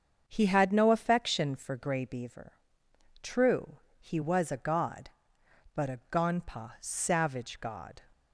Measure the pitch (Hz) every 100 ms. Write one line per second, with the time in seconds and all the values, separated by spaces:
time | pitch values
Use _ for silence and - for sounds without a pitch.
0 | _ _ _ - 208 196 190 208 220 226
1 | - 233 - - 147 135 - 131 143 131
2 | 127 123 120 - - _ _ _ _ _
3 | _ - - - 254 170 - - _ _
4 | - 165 147 180 160 131 - 165 139 -
5 | - _ _ _ _ _ - - 135 123
6 | _ 170 170 175 - 113 113 - - -
7 | - 170 160 131 113 - 117 104 69 -
8 | - _ _